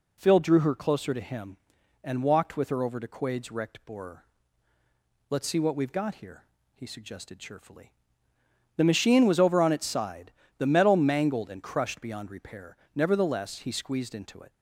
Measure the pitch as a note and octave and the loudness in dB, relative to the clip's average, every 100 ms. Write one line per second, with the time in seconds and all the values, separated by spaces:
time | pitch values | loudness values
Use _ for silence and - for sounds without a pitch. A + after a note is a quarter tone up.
0 | _ _ F#3+ F#3+ D#3+ E3 D3+ C3 - D3 | _ _ 6 6 6 4 4 -2 -2 -2
1 | - B2 G2+ B2 G2 G2 _ _ _ _ | -2 -8 -8 -10 -12 -18 _ _ _ _
2 | - B2+ C3+ D#3 E3 - C#3 C3 B2+ A#2+ | -6 -2 2 2 0 -6 -4 -2 -4 -6
3 | A2+ - C3+ B2 A#2+ A2+ A2 - - G#2 | -12 -6 -6 -6 -8 -10 -10 -12 -16 -14
4 | F#2 F2 _ _ _ _ _ _ _ _ | -14 -16 _ _ _ _ _ _ _ _
5 | _ _ _ C#3+ - E3 D#3 C#3+ C3 F#3+ | _ _ _ -6 -2 -2 -2 -2 -4 -4
6 | G#3+ - F#2+ D#2 _ _ _ _ B2 - | -6 -10 -18 -20 _ _ _ _ -16 -16
7 | G#2+ G2 - F#2+ - G2 - F2+ F2 _ | -16 -16 -16 -18 -18 -18 -20 -20 -20 _
8 | _ _ _ _ _ _ _ - D#3+ E3 | _ _ _ _ _ _ _ 2 4 4
9 | A#3 B3+ A#3 E3 F#3 F3+ E3 D3+ - C3 | 4 6 6 6 4 6 2 0 -2 -6
10 | G#2 E2+ F2+ _ _ _ C3+ D#3+ G3+ F#3+ | -6 -10 -20 _ _ _ 2 4 6 6
11 | C#3+ D3 D3+ B2+ G2+ F#2+ - D3+ A#2+ - | 4 2 0 -2 -6 -12 -6 -4 -4 -8
12 | A#2 G#2 G2+ G2 - G#2 F2 - _ C#3 | -10 -10 -10 -14 -14 -16 -18 -20 _ -2
13 | D#3+ G3+ F3+ A2+ G2 - C3 - - C3 | 0 2 2 -2 -6 -10 -8 -8 -6 -6
14 | A#2+ A2 F#2+ - F2+ _ | -6 -12 -14 -18 -20 _